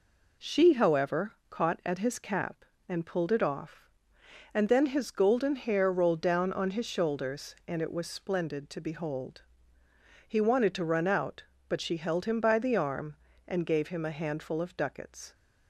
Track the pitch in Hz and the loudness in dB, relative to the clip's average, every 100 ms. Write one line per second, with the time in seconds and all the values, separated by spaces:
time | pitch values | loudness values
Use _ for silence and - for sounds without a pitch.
0 | _ _ _ _ - - 349 247 202 143 | _ _ _ _ -4 6 8 8 4 4
1 | 139 147 208 _ _ - 165 - - 180 | 2 -2 -4 _ _ -2 0 0 -4 -2
2 | 233 - - 185 - - _ _ - 175 | -2 -4 -4 -2 -2 -10 _ _ -6 -6
3 | 165 185 170 220 175 143 156 - _ _ | -4 -4 0 0 0 -2 -10 -20 _ _
4 | _ _ - - - 214 208 247 285 277 | _ _ -20 -20 -6 -2 4 4 4 0
5 | 226 - 190 240 277 269 - 202 190 185 | -4 2 4 4 0 -2 0 2 2 4
6 | 175 165 180 175 185 - 190 202 226 - | 2 2 2 2 0 -2 -2 -4 -4 -2
7 | 165 143 135 143 - - - 170 156 170 | -2 -2 -6 -6 -14 -18 -8 -4 -4 -4
8 | 165 - - 190 160 143 147 - 160 156 | -8 -10 -4 -2 -2 -6 -10 -10 -8 -6
9 | 165 131 131 - _ _ _ _ _ _ | -6 -6 -8 -14 _ _ _ _ _ _
10 | _ - _ 220 214 254 208 190 165 165 | _ -20 _ 0 2 4 2 0 0 0
11 | 180 190 143 - - _ _ 165 - 165 | 2 0 -2 -8 -20 _ _ -6 -4 -4
12 | 165 170 220 226 220 220 254 214 147 135 | -2 -2 0 0 2 2 2 0 0 -4
13 | 151 - _ _ - 175 165 156 151 175 | -8 -14 _ _ -6 -4 0 0 0 -4
14 | 156 151 156 151 - 160 175 - 143 - | -6 -4 -4 -6 -4 -6 -4 -4 -6 -6
15 | - - - _ _ _ | -16 -16 -20 _ _ _